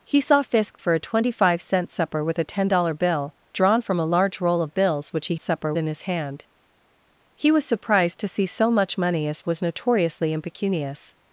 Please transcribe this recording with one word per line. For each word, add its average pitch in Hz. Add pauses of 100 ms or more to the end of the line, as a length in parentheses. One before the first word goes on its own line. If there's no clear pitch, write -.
He 285
saw 285
Fisk -
for -
a 165
twenty 233
five 175
cent 180
supper 156
with 160
a 165
ten 196
dollar 175
bill, 156 (180)
drawn 202
from 180
a 160
large 180
roll 175
of 151
bills 165
which 160
he 170
supper 160
in 160
his 156
hand. 147 (920)
He 294
was 311
surprised 196
to 202
see 190
so 220
much 202
money 175
as 151
Was 170
notoriously 170
impecunious. 156 (180)